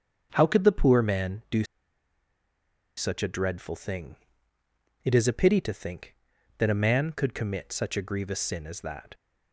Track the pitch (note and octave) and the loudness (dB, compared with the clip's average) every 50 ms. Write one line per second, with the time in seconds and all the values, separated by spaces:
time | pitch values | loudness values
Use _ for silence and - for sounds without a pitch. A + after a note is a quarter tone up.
0 | _ _ _ _ _ _ - - D#3 D#3+ - G#3 F#3 G#3 G3 - - C3+ B2+ B2 | _ _ _ _ _ _ 2 2 2 4 4 4 4 4 4 6 6 6 6 6
1 | A2+ G#2 G2 F#2+ F#2+ F#2 F#2+ A2 - _ - A2 G#2+ - _ _ _ _ _ _ | 4 2 0 -2 -2 -4 -6 -8 -6 _ 0 0 0 -2 _ _ _ _ _ _
2 | _ _ _ _ _ _ _ _ _ _ _ _ _ _ _ _ _ _ _ - | _ _ _ _ _ _ _ _ _ _ _ _ _ _ _ _ _ _ _ -6
3 | - G#2 F#2 - - F#2 E2+ F2+ F#2+ F#2+ F2+ E2+ - - E2 - - - F#2+ F#2 | -4 -4 -2 -2 -4 -4 -2 -2 -2 -2 -2 -6 -8 -10 -10 -8 -6 -8 -8 -8
4 | D#2+ B1 - _ _ _ _ _ _ _ _ _ _ _ _ _ _ _ _ _ | -10 -14 -18 _ _ _ _ _ _ _ _ _ _ _ _ _ _ _ _ _
5 | _ C3+ A#2+ A#2+ A2 B2 A#2+ - - F#3 G#3 G3 - - G2 - - F2 F2+ D#2+ | _ 2 2 4 4 2 0 2 2 4 4 2 0 -2 -8 -6 -10 -12 -12 -12
6 | - - _ _ _ _ _ _ _ _ _ - A2+ G#2 G#2 G#2 G#2+ A2 A#2+ C3 | -18 -20 _ _ _ _ _ _ _ _ _ -2 0 0 2 2 2 2 2 2
7 | D3 D#3+ D#3 - C#3+ B2+ - - A2+ G2+ G2 F#2 - _ - - A2+ G2+ - G2+ | 0 -2 -4 -4 -4 -4 -2 -4 -6 -4 -4 -6 -8 _ -6 -6 -6 -4 -4 -6
8 | F#2+ - G2+ G2 G2 F#2 G2 - - - F#2+ E2+ D2+ D#2 E2+ - - D#2+ D2 - | -4 -4 -4 -4 -4 -4 -6 -6 -6 -6 -6 -8 -8 -10 -12 -10 -10 -10 -10 -10
9 | - - - _ _ _ _ _ _ _ | -14 -20 -20 _ _ _ _ _ _ _